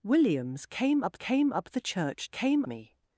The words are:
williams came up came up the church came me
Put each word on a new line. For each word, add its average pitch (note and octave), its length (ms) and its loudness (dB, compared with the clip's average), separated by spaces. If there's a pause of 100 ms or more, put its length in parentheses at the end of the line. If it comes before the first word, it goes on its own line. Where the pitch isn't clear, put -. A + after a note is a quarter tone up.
williams E3 600 2
came C#4 380 0
up - 180 -6
came C#4 380 0
up - 180 -4
the B3+ 100 -4
church - 520 -4
came C#4 400 0
me A2+ 280 -12 (220)